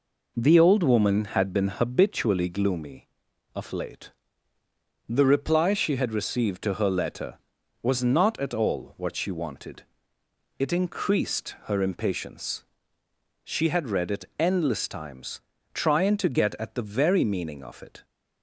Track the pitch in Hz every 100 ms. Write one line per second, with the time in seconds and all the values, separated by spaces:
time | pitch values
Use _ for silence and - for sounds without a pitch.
0 | _ _ _ - 120 165 170 208 156 120
1 | 101 101 104 - 95 95 98 - 120 127
2 | 196 - 117 92 90 90 101 87 76 65
3 | _ _ _ _ _ 202 - 92 69 -
4 | - _ _ _ _ _ _ _ _ _
5 | - 120 135 139 - 160 175 208 - 131
6 | 127 110 - 127 113 92 107 95 101 92
7 | 80 - 67 - _ _ _ _ 120 123
8 | 123 143 202 214 139 113 107 71 71 -
9 | 90 - - 85 82 69 80 69 - _
10 | _ _ _ _ _ _ 139 175 180 -
11 | - - 110 - - - - 101 95 90
12 | 107 90 76 - - - _ _ _ _
13 | _ _ _ _ - - 160 170 139 95
14 | 90 101 - - 175 185 151 107 - 87
15 | 76 65 - - _ _ _ - 160 151
16 | 196 208 170 120 104 - 110 - 107 107
17 | 156 196 117 95 82 71 62 - - -
18 | _ _ _ _